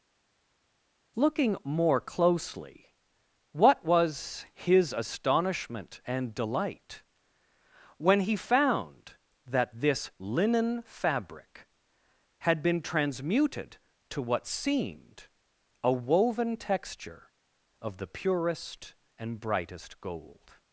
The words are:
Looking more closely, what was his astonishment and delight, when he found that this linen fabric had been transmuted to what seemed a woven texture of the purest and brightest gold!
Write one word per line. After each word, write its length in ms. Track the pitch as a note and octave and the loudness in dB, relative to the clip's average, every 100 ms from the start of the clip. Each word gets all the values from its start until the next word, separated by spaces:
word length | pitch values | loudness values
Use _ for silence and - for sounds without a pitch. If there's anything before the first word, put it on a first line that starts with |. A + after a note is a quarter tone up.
| _ _ _ _ _ _ _ _ _ _ _ - | _ _ _ _ _ _ _ _ _ _ _ 2
Looking 380 | D4 D#4 B3 F#3+ | 2 4 0 0
more 380 | C#3 D#3 E3+ C3 | -2 2 4 4
closely, 880 | - - F3 F3 - - C#2+ - _ _ _ _ _ _ _ | 0 4 4 4 -2 -12 -14 -18 _ _ _ _ _ _ _
what 320 | D3 A3+ C#4 | 6 6 6
was 600 | D#3+ E3+ E3+ D3 - - - | 4 4 4 -2 -10 -12 -16
his 400 | - - F#3 D#3+ | -8 4 4 4
astonishment 1080 | A2+ A2+ - C#3 D3 F3+ F3+ - A#2+ - - | -4 -6 -2 2 2 2 -4 -6 -10 -10 -14
and 300 | - C3 B2+ | -6 -4 -4
delight, 720 | G#2+ A2 C3 G3 - _ - _ _ _ _ _ _ _ - - _ | -4 -2 -2 -4 -8 _ -20 _ _ _ _ _ _ _ -20 -20 _
when 240 | E3 G3+ | 2 4
he 140 | F#3+ | 2
found 800 | G#3+ - B3+ C#4+ E3 D#2 C#2 - - _ _ - | -4 0 2 2 0 -4 -14 -20 -20 _ _ -2
that 320 | B2+ A#2+ A#2 | -2 -2 0
this 320 | D3 C3+ - _ | 0 0 -6 _
linen 640 | F#2+ B2+ G#3+ A#3 A#3 A#3 | -4 0 2 0 0 -6
fabric 840 | - - E3+ C3+ F2+ D#2 _ - - _ _ _ _ _ _ _ | -10 -4 -2 -2 -6 -16 _ -20 -20 _ _ _ _ _ _ _
had 240 | - D#3+ | 0 0
been 180 | E3 F3 | 0 -2
transmuted 960 | - D#3+ D3 C3 C#3+ A#3 D4+ - D#2 - _ _ _ | -2 -2 0 -4 -2 0 0 -2 -12 -18 _ _ _
to 140 | D3 | -8
what 240 | A#2+ A#2+ - | 0 -2 -2
seemed 800 | - C#4 C#4 B2 D2 B1+ - - _ _ _ _ _ | -6 -2 -2 -2 -8 -20 -20 -20 _ _ _ _ _
a 100 | B2 | 0
woven 640 | C3 A#2+ E3+ A#3+ A3+ A#3 A3+ | 0 2 2 2 0 -4 -4
texture 720 | - F#3+ - - - E2 - _ _ _ _ _ | -2 -2 -2 -14 -14 -16 -20 _ _ _ _ _
of 160 | A2+ F#2+ | -10 -8
the 100 | F#2+ | -10
purest 880 | - F#3+ F3+ E3+ D#3+ - - - _ _ - | -4 0 0 0 -4 -10 -14 -18 _ _ -10
and 220 | A2+ A2+ | -8 -6
brightest 640 | A2 G2+ E2+ F2 - - | 0 0 -2 -12 -14 -12
gold! 560 | F#2+ E2 D#2+ - - - _ | -8 -8 -10 -20 -20 -20 _